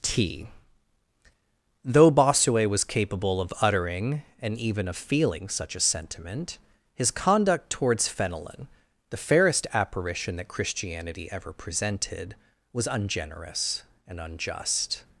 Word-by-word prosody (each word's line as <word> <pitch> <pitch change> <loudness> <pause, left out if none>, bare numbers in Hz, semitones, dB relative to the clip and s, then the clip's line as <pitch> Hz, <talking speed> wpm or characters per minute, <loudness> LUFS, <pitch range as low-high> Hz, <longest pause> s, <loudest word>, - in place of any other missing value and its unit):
t - - -1 1.4
Though 150 +6 +9
Bossuet 140 -6 +5
was 100 -1 +2
capable 100 -4 -2
of 90 - -6
uttering 105 +8 0 0.2
and 110 -2 -4
even 110 -4 -3
of 90 - -7
feeling 140 -9 -1
such - - -4
a - - -10
sentiment, - - -1 0.4
his 125 -2 +2
conduct 190 +1 +2
towards 120 -5 +2
Fenelon, 90 -6 -7 0.4
the - - -9
fairest - - +4
apparition 90 0 -3
that 90 +1 -10
Christianity 85 0 -6
ever - - -10
presented, 100 +4 -4 0.4
was 120 -2 -2
ungenerous 100 -2 -3 0.2
and 90 -2 -13
unjust. 80 0 -3
105 Hz, 115 wpm, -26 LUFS, 90-125 Hz, 1.4 s, Though